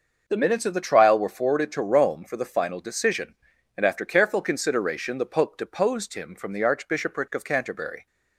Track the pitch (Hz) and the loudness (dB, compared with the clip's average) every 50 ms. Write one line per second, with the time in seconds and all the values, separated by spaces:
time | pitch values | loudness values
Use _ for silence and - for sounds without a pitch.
0 | _ _ _ _ _ _ 208 208 - - 233 226 - 208 175 185 - - 147 113 | _ _ _ _ _ _ -2 0 2 0 0 0 -2 -4 -4 -4 -2 6 8 8
1 | 110 107 110 107 104 95 - - 127 127 143 151 151 147 - 147 113 98 117 143 | 8 8 8 4 2 -4 -4 -2 0 0 0 0 -2 -4 -4 -6 -2 2 4 4
2 | 143 98 76 76 - - - 113 123 - - 104 87 87 90 90 _ 113 - - | 4 4 0 -6 -10 -12 -8 -8 -8 -4 -2 -2 -2 -2 -6 -10 _ -8 -8 -2
3 | - 226 175 - 80 - _ _ _ _ _ _ _ _ _ - 104 98 - - | -2 -2 -2 -2 -8 -10 _ _ _ _ _ _ _ _ _ 0 0 0 0 0
4 | - - - 175 214 214 - 202 - - 151 135 - 156 131 120 98 87 80 78 | -10 2 4 4 4 4 0 -4 -2 -2 -4 -2 -2 0 0 0 0 -2 -4 -4
5 | - - 123 131 120 - - 160 151 - _ - 113 _ - - 190 233 262 226 | -8 -8 -4 -4 -6 -2 0 0 0 0 _ -12 -12 _ -2 -2 0 0 0 -4
6 | 202 - - 101 82 73 92 - - 101 98 101 110 120 143 - - _ 160 147 | -8 -10 -10 -12 -12 -12 -12 -12 -10 -8 -4 0 0 0 0 0 -2 _ -4 -4
7 | - 160 - - 135 _ - 135 - - 151 131 123 - 92 - 80 - - - | -4 -6 -6 -6 -8 _ -8 -10 -4 -2 -4 -2 -2 -4 -8 -8 -10 -10 -10 -14
8 | _ _ _ _ _ _ _ | _ _ _ _ _ _ _